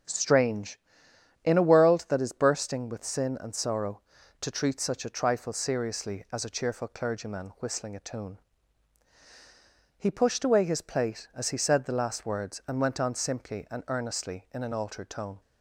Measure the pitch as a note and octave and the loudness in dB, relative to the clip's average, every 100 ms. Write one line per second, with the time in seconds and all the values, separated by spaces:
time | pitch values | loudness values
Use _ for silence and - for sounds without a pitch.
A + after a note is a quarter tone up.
0 | - - - C#3 B2 G#2 G2+ - _ _ | -8 -6 6 6 6 0 -8 -14 _ _
1 | _ _ _ _ - E3+ E3+ D#3+ E3 E3+ | _ _ _ _ 4 4 8 10 10 6
2 | - C3+ B2+ - C#3 C#3+ - C3 A#2+ A2+ | 2 0 0 4 4 4 -2 -6 -6 -8
3 | - - C3 C3 A2+ - A#2+ A2 G#2 G#2 | -6 -2 -2 -4 -8 -4 -2 0 -2 -6
4 | _ _ - _ - - C#3+ C3+ - B2+ | _ _ -20 _ -8 0 -2 0 -4 -4
5 | A#2 - B2 B2 - - - B2+ A#2 G#2+ | -6 0 0 0 -4 -6 -2 -2 -2 -4
6 | A2 G2 - A#2 A2+ - B2 - A#2 - | -6 -8 -8 -8 -6 -4 -4 -4 -10 -6
7 | B2 A2+ A2 G2+ F#2+ - A#2+ - A2 G2+ | -4 -4 -6 -8 -10 -8 -8 -6 -8 -12
8 | - A#2 G2+ G2 _ _ _ _ _ _ | -10 -10 -10 -12 _ _ _ _ _ _
9 | _ _ - - - - _ _ _ _ | _ _ -20 -20 -20 -20 _ _ _ _
10 | G3+ - B3 - C4 A3 F3 D#3+ - C#3 | -2 2 0 2 4 4 4 -2 -2 0
11 | A#2 A2 - - B2 C3 - C#3+ C3 B2 | 0 -4 -16 -8 -6 -2 2 2 2 -2
12 | A#2 - A2+ G#2 G2+ - - C3 C3+ B2+ | -2 -4 -4 -4 -4 -10 -6 0 0 0
13 | B2+ A#2+ - B2+ - G#2+ - A#2+ - B2+ | -2 -2 -4 -4 -6 -10 -8 -12 -6 -4
14 | A#2 - - F#2 _ B2 B2 A2+ G#2+ - | -4 -6 -8 -10 _ -8 -6 -4 -6 -8
15 | F#2+ - G2+ F#2+ _ _ | -12 -10 -10 -12 _ _